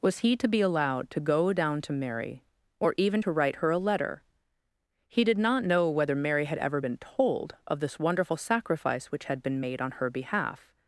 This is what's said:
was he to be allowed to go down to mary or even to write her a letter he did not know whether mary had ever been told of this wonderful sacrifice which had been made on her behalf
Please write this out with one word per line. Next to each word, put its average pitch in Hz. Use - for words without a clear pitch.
was -
he 233
to 247
be 220
allowed 147
to -
go 151
down 156
to -
mary 127
or 165
even 202
to 190
write 147
her 160
a 165
letter 185
he 233
did 220
not 226
know 175
whether 147
mary 147
had 147
ever 143
been 123
told -
of 147
this 147
wonderful 170
sacrifice 160
which -
had 131
been 135
made 127
on 131
her 127
behalf 131